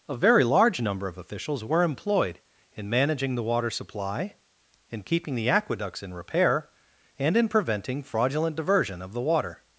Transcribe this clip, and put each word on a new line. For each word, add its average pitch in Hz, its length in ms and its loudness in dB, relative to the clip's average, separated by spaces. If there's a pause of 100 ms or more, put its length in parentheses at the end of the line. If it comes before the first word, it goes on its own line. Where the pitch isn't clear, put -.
A 135 100 -6
very 185 260 6
large 175 380 4
number 98 260 0
of 90 100 -6
officials 107 460 -6
were 156 200 2
employed 151 560 0 (340)
in 101 160 -8
managing 131 460 0
the 120 80 -2
water 117 260 0
supply, 107 640 -6 (540)
in 107 140 -8
keeping 165 320 -2
the 113 140 0
aqueducts 110 540 -2
in 92 100 -10
repair, 143 560 0 (480)
and 156 180 0
in 233 120 2
preventing 120 540 0
fraudulent 143 540 -2
diversion 147 460 0
of 98 100 -10
the 117 80 -4
water. 127 440 -2 (140)